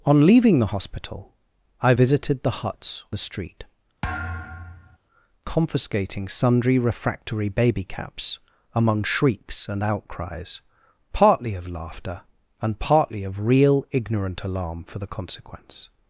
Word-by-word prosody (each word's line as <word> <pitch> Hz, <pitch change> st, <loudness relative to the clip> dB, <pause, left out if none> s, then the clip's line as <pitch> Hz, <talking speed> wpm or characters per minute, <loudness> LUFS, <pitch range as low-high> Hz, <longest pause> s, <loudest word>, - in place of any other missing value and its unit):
On 145 Hz, +1 st, +6 dB
leaving 225 Hz, -1 st, +8 dB
the 110 Hz, -4 st, +1 dB
hospital 100 Hz, -2 st, -8 dB, 0.4 s
I 125 Hz, +1 st, +6 dB
visited 130 Hz, +2 st, +3 dB
the -, -, -2 dB
huts -, -, -5 dB
the -, -, -1 dB
street, -, -, -5 dB, 1.8 s
confiscating 110 Hz, -11 st, -1 dB
sundry 125 Hz, +3 st, +3 dB
refractory 110 Hz, -2 st, -3 dB
baby 115 Hz, -2 st, +1 dB
caps -, -, -4 dB, 0.3 s
among 110 Hz, -2 st, +2 dB
shrieks 115 Hz, -1 st, +1 dB
and 100 Hz, 0 st, -5 dB
outcries, 105 Hz, -1 st, -6 dB, 0.5 s
partly 115 Hz, -3 st, +4 dB
of 90 Hz, -1 st, -9 dB
laughter 85 Hz, -2 st, -11 dB, 0.4 s
and 110 Hz, -2 st, -4 dB
partly 145 Hz, -9 st, +2 dB
of 100 Hz, +2 st, -7 dB
real 140 Hz, +3 st, +5 dB
ignorant 100 Hz, -7 st, -3 dB
alarm 90 Hz, -4 st, -6 dB
for -, -, -12 dB
the 100 Hz, -1 st, -10 dB
consequence. 90 Hz, -, -8 dB
110 Hz, 115 wpm, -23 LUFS, 100-130 Hz, 1.8 s, leaving